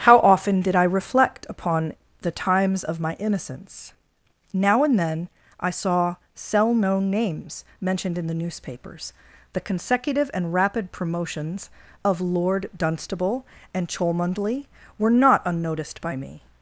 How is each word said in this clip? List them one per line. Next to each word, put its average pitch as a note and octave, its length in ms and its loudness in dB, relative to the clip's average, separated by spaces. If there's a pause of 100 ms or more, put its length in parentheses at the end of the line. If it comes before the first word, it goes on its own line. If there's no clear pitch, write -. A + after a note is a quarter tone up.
"How A#3+ 160 10
often F#3+ 420 4
did F#3 120 0
I F3+ 60 4
reflect G3 640 0
upon E3 460 -2 (280)
the F3 100 -2
times F#3+ 520 0
of E3 160 -4
my D#3+ 200 -4
innocence! G3 760 -6 (580)
Now G3+ 320 2
and C#4+ 140 4
then E3 320 -2 (300)
I F3+ 100 -2
saw F3 460 0 (180)
cell A3 400 0
known G3 380 2
names F#3+ 520 -4 (160)
mentioned F#3 380 -2
in E3+ 80 -4
the E3 80 -4
newspapers. E3 800 -10 (400)
The F3+ 80 -4
consecutive B3 720 -2
and E3+ 200 -2
rapid F#3+ 380 0
promotions E3+ 760 -6 (360)
of F#3 160 2
Lord F3+ 560 0
Dunstable F3+ 680 -2 (280)
and F3+ 160 -2
Cholmondeley F#3 760 -2 (300)
were A3 120 2
not A#3+ 340 6
unnoticed E3 560 -4
by C#3 160 -6
me. C#3 280 -12 (180)